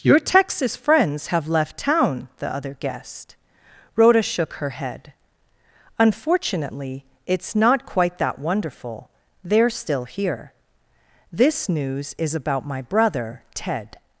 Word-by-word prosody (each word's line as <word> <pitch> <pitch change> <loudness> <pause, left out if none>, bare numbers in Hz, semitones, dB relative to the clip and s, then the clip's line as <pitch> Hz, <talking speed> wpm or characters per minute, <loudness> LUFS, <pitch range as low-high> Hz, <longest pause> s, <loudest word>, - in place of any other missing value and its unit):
"Your 300 - +8
Texas 320 - +3
friends 215 - +2
have 165 -3 -1
left 160 -1 0
town?" 210 - +1
the - - -4
other 140 0 -6
guessed. 140 - -9 0.6
Rhoda 225 +1 +7
shook 210 -7 -2
her 145 -2 -5
head. - - -9 0.9
"Unfortunately, 180 - 0 0.2
it's 185 +4 -2
not 235 +5 +4
quite 180 -1 0
that - - -2
wonderful. 150 - -5 0.3
They're 220 +6 +4
still 150 - -3
here. 180 - -5 0.8
This 255 - +2
news 140 -4 -3
is 160 -2 -2
about 140 -3 -2
my 135 -2 -6
brother, 130 - 0
Ted. - - -6
170 Hz, 125 wpm, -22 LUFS, 140-225 Hz, 0.9 s, Your